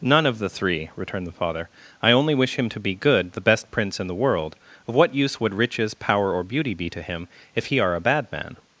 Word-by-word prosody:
"None 150 +4 +6
of 125 -5 +1
the 100 -2 -3
three," 85 -5 -2
returned 90 -2 -7
the - - -11
father. 85 0 -5 0.3
"I 110 - +7
only 140 +5 +5
wish 130 -1 +1
him 125 -4 0
to 105 - -8
be 100 -2 -2
good 90 -5 +3
the - - -8
best 110 0 +4
Prince 105 -5 -2
in 95 - -4
the 90 - -6
world. 80 -2 0 0.3
Of - - -6
what - - +6
use 140 0 0
would 110 -3 -1
riches, 115 0 0
power, 100 -1 +1
or 90 - -1
beauty 125 - -2
be 85 -1 -6
to 85 - -10
him 85 +1 -8 0.3
if - - -2
he - - +2
are 90 - +2
a 85 - -5
bad - - +1
man?" - - -9
100 Hz, 250 wpm, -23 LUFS, 90-120 Hz, 0.3 s, I